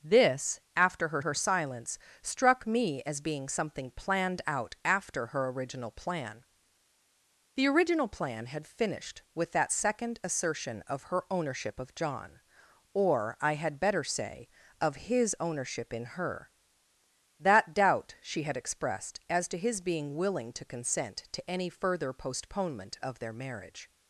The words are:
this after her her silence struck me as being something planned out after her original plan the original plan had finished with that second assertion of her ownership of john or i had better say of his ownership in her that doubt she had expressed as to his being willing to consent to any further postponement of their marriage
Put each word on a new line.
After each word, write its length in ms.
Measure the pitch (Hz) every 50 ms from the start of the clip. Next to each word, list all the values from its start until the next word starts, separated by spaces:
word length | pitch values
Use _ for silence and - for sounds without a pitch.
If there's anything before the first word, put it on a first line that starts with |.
| -
this 560 | 151 196 247 240 151 127 139 - - - - _ _ _
after 340 | 170 180 185 - - 170 156
her 120 | 160 143
her 120 | 143 165
silence 640 | 147 - - 214 190 180 156 139 127 120 120 - - - - - - -
struck 460 | - - - - 269 254 254 254 -
me 360 | 220 220 247 247 180 139 135
as 200 | - 143 151 143
being 260 | 143 160 151 139 135 139
something 420 | - - 160 151 _ - 131 123
planned 520 | _ - - - 190 190 185 185 185 180 -
out 300 | - 147 131 113 - - _ _
after 420 | 160 185 196 - - - 139 117
her 220 | 110 - 139 131 131
original 420 | 127 135 131 127 - 131 120 110
plan 540 | _ - - 175 180 165 127 104 107 117 127 _ _ _ _ _ _ _ _ _ _ _ _ _ _ _ _ _ _ _ _ _ _
the 120 | - 262
original 420 | 277 277 330 359 320 349 320 269 208
plan 380 | - - 180 139 113 110 120
had 200 | 123 143 151 156
finished 560 | - - - 120 202 139 82 - - - - _ _ _
with 180 | 160 170 -
that 200 | - 165 139 -
second 480 | - - - 208 214 - 240 233 233 -
assertion 600 | - 175 - - - 165 156 - - 135 113 101 -
of 180 | - 135 135 -
her 260 | - 180 185 - _
ownership 480 | 190 180 160 143 127 - - 107 - -
of 160 | 170 - _
john 460 | - 165 151 135 110 98 - - - _ _ _ - - _ _ _ _ _
or 440 | _ 196 202 180 147 117 104 113 - _
i 140 | - 151 151
had 240 | 147 170 160 147 139
better 240 | 180 202 208 180
say 460 | 139 - - - 110 107 - - 117 _ _ - - - _ _
of 260 | - 156 143 - -
his 260 | - 240 247 240 202 - -
ownership 540 | 165 170 160 143 127 - - - 117 _
in 120 | 113 113 117
her 440 | 120 - 180 180 143 95 - - _ _ _ _ _ _ _ _ _ _ _ _ _ _ _ _ _ _ _
that 340 | 147 190 202 220 - -
doubt 420 | 151 208 196 185 147 107 - - - -
she 220 | - - - 170
had 140 | 147 156 135
expressed 640 | 127 - - - _ 156 131 98 107 - - - - _ -
as 180 | 170 175 175 -
to 80 | -
his 240 | 170 180 240 233 190
being 360 | 180 185 170 156 147 143 139
willing 340 | 156 185 202 190 151 113 117
to 120 | - - -
consent 640 | _ - 120 120 - - 175 139 107 - - - -
to 200 | - - - -
any 180 | 180 185 185 175
further 440 | - _ - 185 180 170 160 131
postponement 880 | 127 - - 131 123 - - _ - 202 190 175 139 104 92 107 - -
of 200 | - 135 120 -
their 120 | 120 113
marriage 580 | 110 117 131 135 123 104 90 85 - - - _ _ _ _